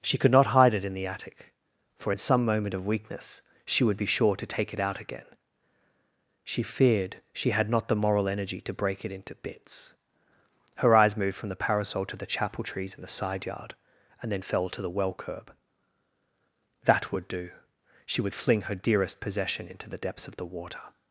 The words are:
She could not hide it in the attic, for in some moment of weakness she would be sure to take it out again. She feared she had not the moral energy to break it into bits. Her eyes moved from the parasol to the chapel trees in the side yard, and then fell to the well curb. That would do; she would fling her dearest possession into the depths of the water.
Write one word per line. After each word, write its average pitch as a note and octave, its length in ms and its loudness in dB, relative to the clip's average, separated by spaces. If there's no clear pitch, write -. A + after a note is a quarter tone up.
She - 160 -2
could B2 140 6
not C3 160 8
hide B2+ 260 8
it G2 120 -2
in F#2+ 80 -4
the F#2+ 120 -4
attic, - 480 -10
for - 160 -4
in G2+ 80 0
some B2 280 4
moment G#2+ 300 0
of F#2 120 -4
weakness - 540 -6
she - 180 2
would G#2 140 4
be G#2 80 -2
sure G#2 320 4
to G#2 100 -8
take - 260 -4
it - 60 -6
out G2 220 -2
again. - 240 -12
She - 180 -4
feared A2 580 2
she - 180 -2
had G#2+ 180 0
not A2+ 200 0
the A2+ 60 4
moral G#2 340 2
energy G2+ 320 -4
to - 120 -8
break G2 320 -4
it G2 60 -6
into F#2+ 240 -12
bits. - 600 -12
Her A#2 180 6
eyes G#2+ 220 6
moved G2 200 -2
from G#2+ 120 -8
the F#2+ 80 -6
parasol G#2 500 -2
to - 100 -12
the F#2+ 100 -8
chapel - 360 -4
trees F#2+ 320 -6
in - 60 -18
the F2+ 60 -10
side F#2+ 380 -2
yard, - 300 -10
and A2+ 100 -4
then G2 100 -2
fell F#2 300 -2
to G#2+ 140 -8
the F2+ 80 -4
well F#2+ 240 -2
curb. - 380 -10
That A#2 260 2
would F#2 160 -4
do; F2+ 240 -6
she - 160 -2
would G2+ 140 -2
fling A2 280 2
her - 120 -6
dearest G2 440 0
possession G2 480 -2
into F#2 220 -14
the F#2+ 80 -10
depths - 320 -6
of - 80 -16
the F2+ 80 -8
water. F2 360 -10